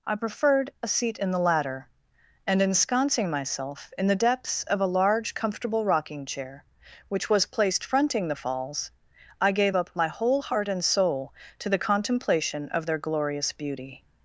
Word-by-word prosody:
I 215 - 0
preferred 270 +5 +1
a 230 - -5
seat 230 0 0
in 195 - -1
the 185 - 0
latter; 150 -7 +1 0.6
and 190 0 +3
ensconcing 225 +4 +3
myself 140 -1 -5
in 190 - +1
the 200 - +4
depths 240 +5 +1
of 200 0 -1
a 195 - +3
large 200 +5 +2
comfortable 220 0 -2
rocking 155 -6 0
chair, 135 +1 -8 0.4
which 195 -1 -3
was 205 -3 +5
placed 205 -6 +1
fronting 260 - +1
the 145 - -1
Falls, 130 +3 -5 0.5
I 195 - +5
gave 200 -1 +2
up 180 -1 0
my 165 -1 +2
whole 245 - 0
heart 205 -6 -2
and 185 -3 -2
soul 145 -10 +2 0.3
to 205 - -4
the 195 - +3
contemplation 205 - 0
of 165 - -1
their 160 -1 -1
glorious 150 -2 -2
beauty. 135 -3 -9
190 Hz, 170 wpm, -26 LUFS, 150-220 Hz, 0.6 s, was